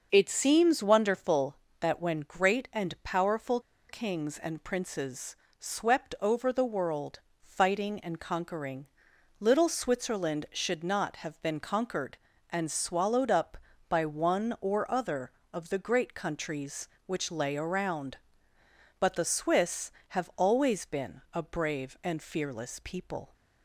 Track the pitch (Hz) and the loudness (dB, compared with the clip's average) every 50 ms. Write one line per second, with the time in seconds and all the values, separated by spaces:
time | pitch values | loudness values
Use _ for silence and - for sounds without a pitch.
0 | _ _ - 196 - - - - - 269 294 320 349 349 311 - 208 196 214 220 | _ _ 6 6 6 6 -2 2 4 6 6 8 8 6 4 4 6 6 6 6
1 | 220 202 190 - - - 165 143 135 139 - _ _ _ _ _ - 165 156 - | 6 2 0 0 2 2 2 2 2 0 -4 _ _ _ _ _ 0 0 0 0
2 | 170 175 160 156 143 _ - 165 185 190 214 262 262 - - 220 196 170 - _ | -2 -2 -2 -2 -6 _ -2 2 4 4 4 2 -2 -4 -4 -4 -4 -4 -6 _
3 | _ - - 185 185 202 214 220 - - 247 240 - _ _ _ _ _ - - | _ -2 0 2 4 4 2 0 0 -2 -2 -2 -2 _ _ _ _ _ -10 -6
4 | 240 208 180 160 151 147 147 - - 165 160 151 _ - 202 185 185 - - 156 | -4 -4 -2 -2 -4 -4 -6 -6 -8 -8 -8 -8 _ -6 -4 -4 -4 -4 -6 -6
5 | 135 135 127 - - - - _ _ _ _ _ - - - - - 226 247 269 | -6 -6 -6 -10 -12 -14 -16 _ _ _ _ _ -12 -10 -10 -2 2 2 2 2
6 | - _ - - 196 208 233 240 - 254 247 262 254 240 214 196 180 170 156 147 | 2 _ -8 -2 0 0 0 0 0 0 0 0 0 0 0 -2 0 0 -2 -2
7 | 143 139 - - _ _ _ _ _ - - - 190 185 202 196 202 208 208 - | -4 -8 -12 -18 _ _ _ _ _ -18 2 2 4 4 4 0 -2 -6 -6 -8
8 | - 175 165 165 - - 185 170 170 - 180 156 143 135 135 135 143 _ _ _ | -6 -8 -8 -8 -6 -4 -4 -4 -4 -6 -6 -6 -6 -6 -8 -10 -12 _ _ _
9 | _ _ _ _ _ _ _ _ 202 220 269 302 339 320 - - - 247 247 247 | _ _ _ _ _ _ _ _ 4 4 6 6 4 2 0 -2 0 0 0 0
10 | - - 226 196 180 156 151 151 - - - - - - 180 156 165 180 202 208 | 0 -6 -4 -2 0 -2 -2 -2 -6 -8 -8 -6 -4 -4 -4 -4 -2 -2 0 0
11 | 180 - - - - 160 151 _ - 160 156 147 - - 202 214 240 - - 165 | -2 -2 -6 -10 -12 -12 -12 _ -4 -4 -4 -4 -6 -2 -2 -2 -2 -2 -4 -4
12 | 135 120 - _ _ _ _ _ _ _ - 170 165 151 - - - - 175 170 | -4 -6 -10 _ _ _ _ _ _ _ -4 -2 -2 -2 -4 -6 -6 -2 -2 0
13 | 185 208 233 247 269 233 202 165 156 - - - - - - _ - _ 175 165 | 0 2 2 0 2 4 2 2 2 -2 -10 -20 -20 -20 -20 _ -4 _ 0 0
14 | 160 156 147 151 165 170 185 202 220 233 226 - - 196 202 214 - - - 254 | 0 -2 -2 0 2 2 2 2 -2 -4 -4 -4 -2 -2 0 0 -2 0 -2 -2
15 | 247 - 151 135 127 - _ _ _ _ - 180 165 - 196 196 - - 233 254 | -2 -2 -4 -4 -6 -10 _ _ _ _ -10 -10 -6 -4 -4 -4 -2 0 0 0
16 | 240 - _ - - 170 151 - - - 156 147 139 139 - - - _ _ _ | 0 0 _ -8 -6 -6 -6 -6 -6 -6 -6 -6 -6 -8 -10 -12 -12 _ _ _
17 | _ - 185 180 - - 180 156 143 143 143 143 156 165 185 196 196 196 170 151 | _ -6 -4 -4 -4 -6 -2 -2 -2 0 0 -2 -2 -2 -2 0 0 -2 -2 -4
18 | 139 131 - - _ _ _ _ _ _ _ _ _ _ _ _ - _ _ _ | -6 -8 -10 -14 _ _ _ _ _ _ _ _ _ _ _ _ -20 _ _ _
19 | 190 185 - - 165 - - - - 330 339 233 175 - - - - - _ - | 0 2 2 0 -2 0 -2 -2 2 4 4 4 4 2 -2 -10 -10 -12 _ -20
20 | _ _ - 190 170 - _ - 180 196 233 254 294 269 214 170 - _ - 143 | _ _ -4 -4 -4 -4 _ 2 4 4 4 4 4 2 2 0 -4 _ -4 -4
21 | 127 - - - - _ - 170 156 _ - 170 160 151 151 135 131 131 - _ | -4 -6 -10 -18 -20 _ -8 -8 -6 _ -4 -2 -2 -2 -2 -4 -6 -10 -12 _
22 | - 180 165 151 - - - 170 147 143 127 107 120 - - - _ - - 180 | -4 -4 -4 -4 -6 -6 -4 -4 -4 -4 -6 -8 -8 -10 -12 -14 _ -10 -10 -10
23 | - _ - - - - _ _ _ _ _ _ | -8 _ -8 -8 -8 -10 _ _ _ _ _ _